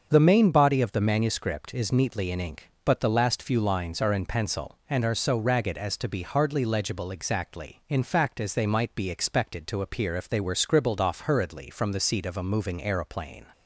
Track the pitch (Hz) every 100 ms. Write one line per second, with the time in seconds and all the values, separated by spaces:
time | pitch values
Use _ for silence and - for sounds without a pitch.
0 | _ 147 156 214 214 147 143 135 117 107
1 | 107 107 113 - 95 76 - 127 107 127
2 | 131 107 90 90 87 76 - _ - 127
3 | 117 113 123 - - 120 104 92 85 85
4 | 110 101 90 117 104 - - - _ 135
5 | 117 110 - 120 110 123 104 78 101 -
6 | 104 98 85 143 151 143 117 110 98 95
7 | 92 92 - 98 87 82 78 - _ 135
8 | 127 175 147 - 104 - 104 110 120 -
9 | 95 85 - 131 - 87 80 101 95 -
10 | 98 87 - 113 92 90 - 156 123 101
11 | 92 - - 139 90 - - - 104 98
12 | - 107 90 92 92 107 101 87 104 95
13 | 78 - 80 - 113 _